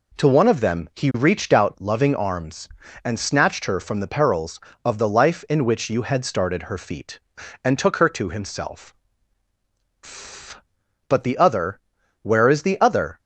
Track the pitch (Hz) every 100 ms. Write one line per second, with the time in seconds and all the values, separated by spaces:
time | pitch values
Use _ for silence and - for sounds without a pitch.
0 | _ - 147 135 226 165 107 85 80 -
1 | 139 117 147 208 - 123 101 - 95 113
2 | 143 139 98 90 82 - - - - -
3 | 120 113 - 143 170 - - 92 - 104
4 | 98 143 147 87 80 - - _ 120 107
5 | 110 104 147 170 - 151 120 110 - 110
6 | - 131 127 - 110 - - 95 - 76
7 | - - _ - - - 127 135 - -
8 | 165 - 98 104 101 - 76 - - _
9 | _ _ _ _ _ _ _ _ _ _
10 | - - - - - - _ _ _ _
11 | _ 131 131 127 175 107 87 - _ _
12 | _ _ 95 110 120 147 190 190 240 127
13 | 76 -